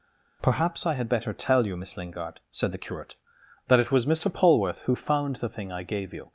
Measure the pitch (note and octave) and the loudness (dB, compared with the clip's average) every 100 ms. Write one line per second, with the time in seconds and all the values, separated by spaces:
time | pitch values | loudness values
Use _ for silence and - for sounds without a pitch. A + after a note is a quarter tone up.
0 | _ _ _ _ - A#2+ E3+ - E3+ C3+ | _ _ _ _ 0 2 -2 -2 -4 -2
1 | A#2+ A#2 A2+ G2 - C3 G#2+ F2+ F#2 - | 0 -2 -2 -6 2 2 2 -4 -8 -8
2 | F2+ E2+ E2 - _ - G2+ F#2 - E2 | -8 -8 -10 -10 _ -4 -4 -4 -8 -10
3 | - - _ _ _ _ - B2 A#2+ C3+ | -10 -20 _ _ _ _ 2 4 6 2
4 | A#2 D#3+ G3+ - F3+ C3+ F#2 - - B2+ | 2 0 0 4 6 6 4 -2 -2 -2
5 | - D3 C#3+ B2+ A2+ - F#2+ F2+ F2+ G#2 | 0 -2 -2 -4 -6 -6 -8 -8 -4 -4
6 | F#2+ F2 - | -4 -10 -10